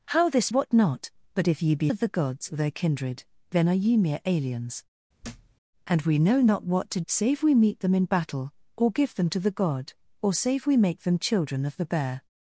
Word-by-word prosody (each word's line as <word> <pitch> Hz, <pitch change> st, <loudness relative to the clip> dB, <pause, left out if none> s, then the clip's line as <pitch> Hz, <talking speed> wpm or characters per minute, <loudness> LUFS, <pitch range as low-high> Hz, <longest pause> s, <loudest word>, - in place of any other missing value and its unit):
How 335 Hz, +3 st, +3 dB
this 250 Hz, -8 st, +1 dB
wot 265 Hz, +4 st, 0 dB
not. 210 Hz, -, +2 dB, 0.2 s
But 185 Hz, -2 st, 0 dB
if 165 Hz, -1 st, +1 dB
ye 155 Hz, -1 st, +2 dB
be 150 Hz, 0 st, 0 dB
of -, -, -3 dB
the 230 Hz, -, 0 dB
Gods 140 Hz, -6 st, -4 dB
or 150 Hz, -, -8 dB
their 150 Hz, -1 st, -1 dB
kindred, 135 Hz, -5 st, -4 dB, 0.3 s
then 175 Hz, -1 st, +3 dB
are 185 Hz, +2 st, +2 dB
ye 230 Hz, +3 st, +3 dB
mere 155 Hz, -6 st, 0 dB
aliens; 125 Hz, -9 st, -3 dB, 1.0 s
and 170 Hz, -3 st, +1 dB
we 155 Hz, -2 st, +2 dB
know 205 Hz, -, +4 dB
not 215 Hz, -5 st, +4 dB
what 180 Hz, 0 st, -2 dB
to 185 Hz, -, -2 dB
save 270 Hz, +7 st, +1 dB
we 305 Hz, -3 st, +5 dB
meet 220 Hz, -3 st, +4 dB
them 185 Hz, -1 st, +1 dB
in 185 Hz, 0 st, +2 dB
battle, 145 Hz, -7 st, -3 dB, 0.2 s
or 235 Hz, 0 st, +2 dB
give 285 Hz, -3 st, -1 dB
them 175 Hz, -3 st, 0 dB
to 190 Hz, -, -2 dB
the 210 Hz, -, +1 dB
God, 165 Hz, -8 st, -3 dB, 0.3 s
or 200 Hz, -3 st, +1 dB
save 260 Hz, -, -1 dB
we 280 Hz, -3 st, +4 dB
make 185 Hz, -5 st, +2 dB
them 175 Hz, -1 st, +1 dB
children 145 Hz, -, -1 dB
of 145 Hz, -, -6 dB
the 180 Hz, -, -4 dB
Bear. 135 Hz, -5 st, -3 dB
180 Hz, 220 wpm, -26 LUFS, 150-220 Hz, 1.0 s, we